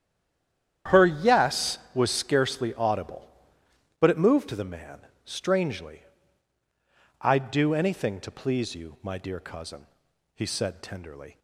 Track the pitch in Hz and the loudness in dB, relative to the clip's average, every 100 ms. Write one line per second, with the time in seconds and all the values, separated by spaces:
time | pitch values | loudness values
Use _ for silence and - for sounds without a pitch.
0 | _ _ _ _ _ _ _ _ - 190 | _ _ _ _ _ _ _ _ 6 8
1 | 180 147 202 240 131 - - - - 127 | 8 4 4 4 4 0 -6 -8 -6 0
2 | 120 - - 139 131 - 117 113 113 104 | 0 0 0 2 2 -2 -6 -2 0 0
3 | 87 - - _ _ _ _ _ _ _ | -4 -14 -18 _ _ _ _ _ _ _
4 | 165 160 190 285 - 104 95 85 - 71 | 2 4 4 4 0 -8 -8 -10 -14 -20
5 | - _ - - - 190 170 92 80 80 | -20 _ -14 -8 0 0 0 -4 -12 -18
6 | _ _ _ _ _ _ _ _ _ _ | _ _ _ _ _ _ _ _ _ _
7 | _ _ 120 135 127 143 151 156 185 180 | _ _ 0 0 0 0 2 2 -2 -2
8 | 113 95 - - - 127 110 85 82 76 | -6 -6 -12 -8 -4 -2 -4 -8 -14 -12
9 | 98 92 95 90 - 85 82 73 71 _ | -10 -8 -8 -10 -10 -14 -14 -16 -20 _
10 | _ _ _ _ 107 - 101 - - 92 | _ _ _ _ -6 -4 -6 -6 -16 -14
11 | 82 71 71 _ | -14 -16 -18 _